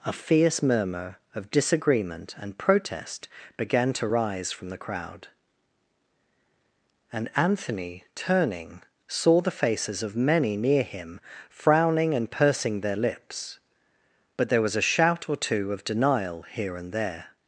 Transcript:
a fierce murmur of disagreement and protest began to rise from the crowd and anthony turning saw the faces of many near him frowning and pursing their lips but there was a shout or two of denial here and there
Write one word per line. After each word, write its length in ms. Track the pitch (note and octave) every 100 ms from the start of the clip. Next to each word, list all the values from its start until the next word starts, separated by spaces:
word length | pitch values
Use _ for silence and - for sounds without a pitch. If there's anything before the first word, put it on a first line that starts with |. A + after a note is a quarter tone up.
a 80 | -
fierce 500 | - - D#3+ E3 -
murmur 540 | C#3 A#2 G2 F2 F2+ F#2 _
of 160 | A2 G2
disagreement 840 | D3 - D#3+ - B2 F#2 E2 - -
and 200 | G2+ F#2+
protest 720 | - G3 G3 D#2+ - - - - -
began 380 | - A2 B2 B2+
to 140 | B2+
rise 480 | A2 A#2 A2 F#2+ F#2
from 160 | - F#2
the 80 | F#2
crowd 500 | - F#2 E2+ F2+ - _ _ _ _ _ _ _ _ _ _ _ _ _ _ _ _ _ _
and 180 | A2+ A#2
anthony 720 | - E3+ G3+ - G2+ F2+ F2+ _
turning 680 | - - F#3 D3 F2 E2 F2 _ _ _
saw 340 | - E3 E3+
the 100 | F3
faces 520 | - B2 G#2+ - G2
of 120 | G#2+
many 400 | A2 C3 E3+ A#2+
near 280 | G#2 B2 C#3+
him 360 | B2 F#2+ E2 F2+ - - -
frowning 680 | - - D#3 E3 D#3+ D#3+
and 160 | C#3 A#2
pursing 500 | - D3 C3+ A#2+ G#2
their 140 | G#2
lips 640 | G2+ A#2 - _ - - - _ _ _ _ _ _ _ -
but 120 | A#2+
there 120 | A#2+
was 160 | G#2+ G#2
a 40 |
shout 480 | - - E3 E3+ -
or 60 |
two 380 | D3 - A2 G2
of 100 | G2+
denial 600 | - A2 C#3 B2+ F#2 E2+
here 340 | - - G2 F2+
and 160 | F2+
there 360 | G#2+ G#2 E2 - _